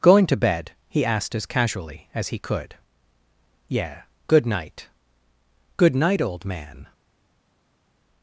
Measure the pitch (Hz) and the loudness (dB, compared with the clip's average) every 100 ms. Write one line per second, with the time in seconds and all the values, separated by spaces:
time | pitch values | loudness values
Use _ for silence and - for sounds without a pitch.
0 | 175 202 190 113 107 85 - _ _ 151 | 8 6 4 2 2 0 -6 _ _ -2
1 | 113 110 - 117 - 131 120 101 80 73 | 0 -2 -4 -6 -4 -2 -2 -2 -10 -16
2 | _ 117 104 113 - 90 71 - _ _ | _ -8 -6 -8 -4 -6 -6 -20 _ _
3 | _ _ _ _ _ _ _ 120 80 73 | _ _ _ _ _ _ _ -6 -6 -12
4 | - _ - 156 117 101 82 - - _ | -20 _ 2 2 4 -6 -6 -18 -20 _
5 | _ _ _ _ _ _ _ - 170 131 | _ _ _ _ _ _ _ 2 2 4
6 | 165 196 117 87 98 90 76 71 69 _ | 0 0 -4 -4 -8 -8 -10 -18 -20 _
7 | _ _ _ _ _ _ _ _ _ _ | _ _ _ _ _ _ _ _ _ _
8 | _ _ | _ _